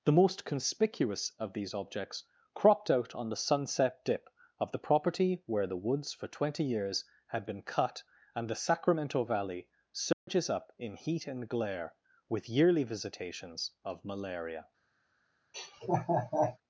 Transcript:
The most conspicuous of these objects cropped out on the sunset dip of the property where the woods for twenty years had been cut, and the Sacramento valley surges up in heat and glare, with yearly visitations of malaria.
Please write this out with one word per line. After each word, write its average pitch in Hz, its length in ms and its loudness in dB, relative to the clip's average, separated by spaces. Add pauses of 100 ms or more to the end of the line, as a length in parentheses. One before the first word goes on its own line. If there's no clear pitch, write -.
The 147 80 6
most 185 340 6
conspicuous - 920 -2
of 107 160 -6
these 101 220 -6
objects 98 480 -6 (320)
cropped - 340 6
out 127 240 2
on 113 160 -4
the 110 60 -2
sunset 139 680 0
dip - 260 0 (300)
of - 120 -2
the - 80 -4
property 175 680 2
where 104 220 0
the 92 100 -2
woods 131 340 -2
for - 160 -10
twenty 147 360 -4
years 104 400 -2 (240)
had 107 180 -4
been 98 160 -6
cut, - 400 -2 (320)
and 117 160 -4
the 113 60 -2
Sacramento 156 680 2
valley 101 440 -2 (220)
surges - 580 -2
up 101 300 -4
in 107 160 -8
heat - 320 -6
and 123 200 -8
glare, 101 480 -4 (340)
with 110 200 -2
yearly 151 340 4
visitations 92 920 -8 (120)
of 90 180 -6
malaria. 90 640 -6 (2000)